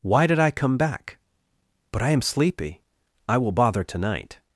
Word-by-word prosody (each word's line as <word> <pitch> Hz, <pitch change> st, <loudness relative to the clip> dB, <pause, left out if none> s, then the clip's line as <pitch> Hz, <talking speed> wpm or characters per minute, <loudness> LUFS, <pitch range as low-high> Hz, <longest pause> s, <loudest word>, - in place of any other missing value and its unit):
Why 165 Hz, -, +4 dB
did 165 Hz, -1 st, +2 dB
I 155 Hz, -1 st, +5 dB
come 135 Hz, -2 st, 0 dB
back? 155 Hz, -3 st, -3 dB, 0.7 s
But 110 Hz, -, -4 dB
I 130 Hz, -, +1 dB
am 150 Hz, -4 st, +3 dB
sleepy. 145 Hz, -, -2 dB, 0.5 s
I 115 Hz, +2 st, +2 dB
will 120 Hz, -4 st, 0 dB
bother 110 Hz, -2 st, +2 dB
tonight." 95 Hz, +4 st, -6 dB
125 Hz, 170 wpm, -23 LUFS, 110-155 Hz, 0.7 s, I